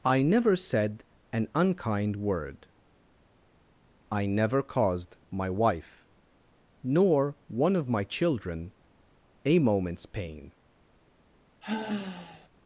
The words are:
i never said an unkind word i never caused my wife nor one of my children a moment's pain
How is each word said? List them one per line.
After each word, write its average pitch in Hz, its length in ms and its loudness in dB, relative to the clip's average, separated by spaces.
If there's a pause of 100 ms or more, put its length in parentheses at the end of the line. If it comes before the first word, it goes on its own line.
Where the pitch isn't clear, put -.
i 131 200 4
never 208 320 4
said 107 480 -2 (280)
an 113 220 0
unkind 113 600 0
word 90 540 -4 (1400)
i 101 140 -2
never 110 380 0
caused 92 540 -2 (120)
my 95 220 -4
wife 98 560 -2 (720)
nor 143 560 2 (100)
one 147 280 0
of 156 120 -2
my 110 160 0
children 98 720 -2 (720)
a 165 140 4
moment's 98 480 2
pain 80 460 -10 (2250)